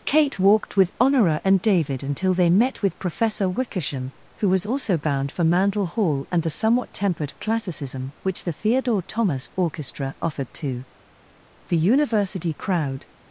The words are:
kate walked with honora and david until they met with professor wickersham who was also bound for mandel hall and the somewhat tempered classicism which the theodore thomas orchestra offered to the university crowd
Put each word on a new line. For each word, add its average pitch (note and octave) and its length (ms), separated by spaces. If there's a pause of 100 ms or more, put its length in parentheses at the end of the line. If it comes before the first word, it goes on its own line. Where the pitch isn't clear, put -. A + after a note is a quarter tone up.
kate D4 340
walked G3+ 360
with F#3+ 240
honora A#3+ 440
and F#3+ 180
david D#3+ 420
until C#3+ 300
they F3 160
met A3 320
with G3 180
professor G3+ 500
wickersham D#3+ 640 (240)
who G3 120
was F#3 160
also A3 320
bound C#3 340
for - 120
mandel F#3+ 420
hall E3 460
and E3+ 120
the E3 60
somewhat A3+ 440
tempered F3+ 460
classicism C#3+ 760 (100)
which F#3+ 200
the E3+ 80
theodore A#3 500
thomas F3 540
orchestra D3 680
offered C#3+ 340
to B2+ 300 (840)
the E3+ 100
university G3+ 760
crowd D3 520 (240)